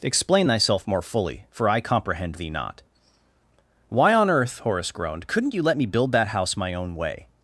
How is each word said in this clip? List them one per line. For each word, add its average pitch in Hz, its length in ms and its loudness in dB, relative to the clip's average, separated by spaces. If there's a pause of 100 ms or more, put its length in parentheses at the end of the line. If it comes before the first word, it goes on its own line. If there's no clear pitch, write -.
"Explain 180 460 2
thyself 113 400 2
more 95 140 2
fully, 85 480 -2
for 113 180 0
I 113 140 2
comprehend 90 540 -2
thee 82 140 -8
not." 65 320 -8 (1080)
"Why 156 240 4
on 214 160 4
earth," 131 300 0
Horace 92 320 -2
groaned, 82 360 -8
"couldn't 254 260 -2
you 180 80 -2
let 156 140 2
me 143 80 0
build 120 280 0
that 113 160 2
house 98 280 -2
my 92 180 -4
own 87 220 -6
way?" 78 320 -6 (160)